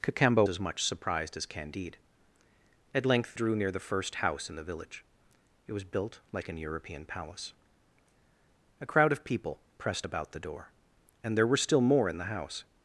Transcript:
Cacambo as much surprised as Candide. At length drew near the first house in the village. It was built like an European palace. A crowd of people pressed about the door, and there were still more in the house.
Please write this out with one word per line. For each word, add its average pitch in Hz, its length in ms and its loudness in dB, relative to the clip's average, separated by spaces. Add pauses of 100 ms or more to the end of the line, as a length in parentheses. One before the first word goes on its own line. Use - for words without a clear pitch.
Cacambo 120 460 6
as 90 120 -2
much 90 240 -4
surprised 82 520 -4
as 80 100 -8
Candide. 80 520 -10 (960)
At 131 120 0
length 123 280 4
drew 113 240 2
near 98 140 2
the 92 100 -4
first - 360 -2
house 78 320 0
in 80 80 -10
the 78 60 -8
village. 80 420 -10 (640)
It 110 60 -8
was 101 120 -4
built 98 360 -4 (120)
like 90 160 -6
an 85 80 -8
European 80 480 -8
palace. - 480 -12 (1300)
A 139 60 -8
crowd 151 260 6
of 139 120 -2
people 80 360 -4 (160)
pressed - 300 -4
about 85 300 -6
the 76 60 -10
door, - 320 -12 (520)
and 113 120 -2
there 113 120 6
were 135 100 4
still 143 240 4
more 123 260 6
in 82 100 -4
the 87 80 -6
house. 95 400 -8 (180)